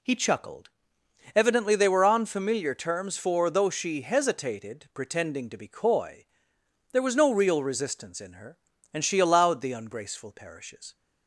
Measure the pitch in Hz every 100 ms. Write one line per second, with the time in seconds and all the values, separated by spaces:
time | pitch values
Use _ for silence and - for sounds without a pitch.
0 | - 247 - 147 - 67 - _ _ _
1 | _ _ - 214 220 240 208 208 196 185
2 | 190 226 220 202 196 226 151 131 165 170
3 | 190 - 190 175 170 170 196 - 175 151
4 | 117 254 269 - 135 101 101 131 - -
5 | 131 170 165 139 117 104 104 - 220 190
6 | 82 73 _ _ _ _ _ _ _ 254
7 | 262 240 294 208 196 156 139 120 139 -
8 | - - 98 90 107 165 _ _ _ 156
9 | 151 190 175 170 175 147 131 120 110 117
10 | 101 - 110 - 92 82 - - - _
11 | _ _